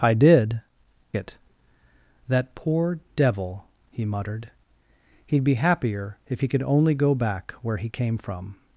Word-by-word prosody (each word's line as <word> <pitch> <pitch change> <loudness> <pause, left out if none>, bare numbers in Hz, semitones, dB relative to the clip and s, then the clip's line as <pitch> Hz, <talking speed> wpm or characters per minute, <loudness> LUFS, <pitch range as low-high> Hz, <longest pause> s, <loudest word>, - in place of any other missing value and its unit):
I 115 -1 +6
did 115 -5 +7 0.5
it. - - -6 0.9
"That 130 0 0
poor 165 +1 -1 0.2
devil!" 100 -9 0 0.2
he 115 - -6
muttered. 105 +2 -6 0.8
"He'd 145 -3 +1
be 140 0 +4
happier 110 - 0
if 130 - -4
he 135 - +1
could 135 +1 0
only 150 +3 +4
go 145 0 +3
back 110 -7 -3
where 115 -3 -3
he 115 - -6
came 115 -1 -2
from." 100 -1 -10
120 Hz, 145 wpm, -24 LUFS, 105-140 Hz, 0.9 s, did